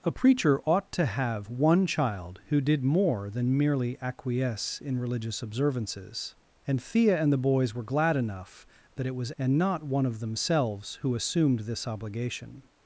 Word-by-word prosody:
A 170 Hz, -, +1 dB
preacher 175 Hz, -, +4 dB
ought 190 Hz, +5 st, +1 dB
to 175 Hz, -, +2 dB
have 115 Hz, -3 st, -3 dB
one 155 Hz, +9 st, +4 dB
child 100 Hz, -, -2 dB
who 145 Hz, -1 st, +2 dB
did 145 Hz, -1 st, +1 dB
more 135 Hz, -, +2 dB
than 125 Hz, +4 st, 0 dB
merely 140 Hz, -4 st, +1 dB
acquiesce 125 Hz, -2 st, -3 dB
in 135 Hz, -3 st, -4 dB
religious 120 Hz, -1 st, -4 dB
observances, 115 Hz, -5 st, -3 dB, 0.3 s
and 135 Hz, -3 st, -1 dB
Thea 210 Hz, -, +3 dB
and 145 Hz, -2 st, +4 dB
the -, -, +3 dB
boys 130 Hz, -3 st, +2 dB
were 120 Hz, -, -6 dB
glad 155 Hz, +7 st, +2 dB
enough 105 Hz, -8 st, -5 dB, 0.3 s
that 130 Hz, -, -4 dB
it 130 Hz, -, -4 dB
was 125 Hz, -2 st, -5 dB
And 135 Hz, +1 st, +2 dB
not 180 Hz, -3 st, 0 dB
one 135 Hz, -1 st, 0 dB
of 115 Hz, -4 st, -4 dB
themselves 110 Hz, -2 st, -1 dB
who 130 Hz, -3 st, 0 dB
assumed 135 Hz, 0 st, +2 dB
this 115 Hz, +3 st, -5 dB
obligation. 120 Hz, +4 st, -7 dB
130 Hz, 170 wpm, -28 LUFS, 115-145 Hz, 0.3 s, preacher